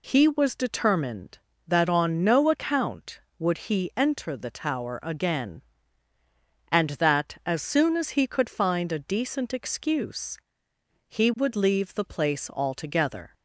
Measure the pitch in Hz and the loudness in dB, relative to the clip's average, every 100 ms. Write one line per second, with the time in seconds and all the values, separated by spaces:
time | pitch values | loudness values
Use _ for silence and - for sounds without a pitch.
0 | - 269 302 294 285 - 254 - 220 185 | 2 4 6 4 0 0 -4 0 2 2
1 | 135 107 87 - _ _ - 175 170 175 | 0 -6 -10 -20 _ _ 0 2 4 2
2 | 165 165 190 254 302 311 - 277 180 92 | 2 2 4 4 4 0 -2 -2 -2 -6
3 | - - _ _ 165 165 - 202 185 - | -16 -20 _ _ -2 -2 -2 -2 -2 0
4 | 294 294 - 131 123 - 156 127 120 123 | 0 0 -6 -8 -8 -6 -4 -4 -6 -8
5 | 165 156 180 156 110 82 _ _ _ _ | -8 -4 -2 -2 -4 -10 _ _ _ _
6 | _ _ _ _ _ _ _ 170 156 143 | _ _ _ _ _ _ _ 2 2 2
7 | 160 147 147 - - 170 - 285 330 330 | 4 4 0 -8 -4 -4 0 2 4 2
8 | 311 - 262 - 240 - 190 180 175 160 | 0 0 0 0 -4 0 0 0 -2 -4
9 | 143 208 247 - 247 254 - - - 311 | -2 -4 -2 -4 -4 -6 -6 -6 -2 -2
10 | - - - - _ _ _ _ _ _ | -2 -8 -12 -14 _ _ _ _ _ _
11 | _ - 226 226 269 214 196 196 190 - | _ 0 0 2 -2 2 2 2 -2 -6
12 | 202 - 147 143 - - 139 131 147 165 | -6 -2 -2 -2 -6 -4 -4 -4 -4 0
13 | 147 95 85 _ | 0 -4 -16 _